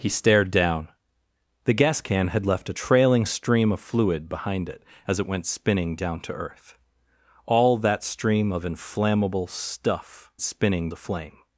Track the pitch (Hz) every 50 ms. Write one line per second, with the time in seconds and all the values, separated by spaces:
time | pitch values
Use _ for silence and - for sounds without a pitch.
0 | - 104 - - - 113 107 104 101 92 92 98 87 85 82 80 80 - _ _
1 | _ _ _ _ _ _ _ _ _ _ _ _ _ - 117 113 139 156 151 -
2 | - - 101 95 95 92 110 110 98 98 95 92 - - 92 - - - 127 127
3 | 131 131 127 120 110 - - - - - 120 117 113 107 98 87 - - - 117
4 | 113 95 85 80 78 82 87 - - 101 98 92 87 82 - - _ _ - -
5 | _ - 95 95 98 - 95 92 - - - - _ 110 104 95 87 82 82 82
6 | 92 87 82 80 - - - - 85 - - - - - - _ _ _ _ _
7 | _ _ _ _ _ _ _ _ _ - 117 117 123 127 123 110 110 107 104 -
8 | - - - - - 113 110 107 107 104 90 87 85 87 82 - - - - 110
9 | 107 107 107 104 101 95 95 95 90 85 - - - - - - - 117 101 92
10 | - - - - - _ _ - - - - _ 131 104 95 85 82 82 73 -
11 | - - 98 85 78 73 - - _ _ _